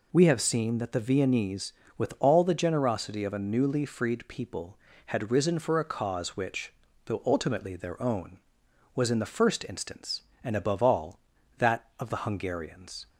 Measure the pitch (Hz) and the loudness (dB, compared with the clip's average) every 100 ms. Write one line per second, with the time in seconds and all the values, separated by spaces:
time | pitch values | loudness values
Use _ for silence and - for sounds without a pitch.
0 | _ 160 175 117 - 120 113 117 120 127 | _ 6 8 6 2 0 0 -2 -2 -4
1 | 110 139 135 127 98 98 - _ - - | 2 4 4 4 2 -4 -10 _ -20 -6
2 | 113 - 135 165 180 165 170 156 131 107 | -6 2 4 6 4 0 0 2 0 -2
3 | - 104 98 101 101 113 139 147 143 - | -6 -4 -4 -2 -2 0 0 0 -4 -4
4 | 117 117 - - 120 85 85 - _ - | -2 -2 -6 -10 -8 -8 -10 -16 _ -20
5 | - 110 104 127 147 165 160 160 151 - | -6 -4 2 2 2 -2 0 -2 -2 -4
6 | 104 90 87 - 92 - - _ _ _ | -4 -2 -6 -6 -6 -8 -12 _ _ _
7 | - 110 - 269 156 104 98 90 90 - | -6 -2 0 0 0 -4 -6 -8 -10 -4
8 | 123 104 82 95 _ _ _ _ _ - | -2 -2 -6 -18 _ _ _ _ _ -2
9 | 120 113 104 - 226 - - - - - | 0 0 -2 2 2 2 -10 -10 -10 -12
10 | - - _ _ 131 107 101 98 123 98 | -8 -8 _ _ -4 -2 0 2 4 2
11 | 78 - _ _ _ _ 120 113 _ - | -2 -16 _ _ _ _ 2 2 _ -12
12 | 117 110 113 98 92 87 80 92 90 - | -6 -4 -4 -4 -4 -6 -8 -14 -16 -16
13 | - | -16